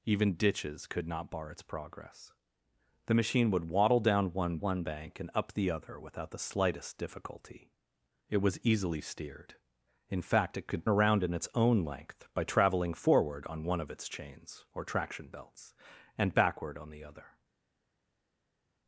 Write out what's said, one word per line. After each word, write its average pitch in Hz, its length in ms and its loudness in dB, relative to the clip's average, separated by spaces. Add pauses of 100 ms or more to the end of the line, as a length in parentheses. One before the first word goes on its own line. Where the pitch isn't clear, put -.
Even 104 280 4
ditches 82 540 0
could 82 200 -4
not 82 220 -6
bar 78 220 -8
its 80 100 -14
progress. - 720 -12 (720)
The - 80 2
machine 117 380 4
would 85 180 0
waddle 104 300 6
down 101 340 2
one 87 280 0
one 92 220 -2
bank 78 400 -6
and 87 140 -8
up - 200 -2
the 98 160 0
other 78 300 -6
without 78 320 -10
the - 80 -10
slightest 92 580 -2
difficulty. - 760 -12 (560)
It 107 80 2
was 98 260 4
easily 95 380 2
steered; - 540 -12 (520)
in 92 140 -2
fact, 98 340 2
it 95 100 -6
could 87 240 -2
around 104 340 4
in 87 100 0
its 85 220 -4
own 117 300 4
length 71 500 -10
by 90 80 0
traveling 92 500 2
forward 76 540 2
on 80 160 -6
one 87 160 0
of 76 120 -6
its - 180 -12
chains, - 640 -14
or 82 100 -8
traction 80 460 -6
belts, - 440 -18 (440)
and 95 180 0
backward 82 420 2
on 76 120 -12
the 76 160 -14
other. 73 340 -20 (1500)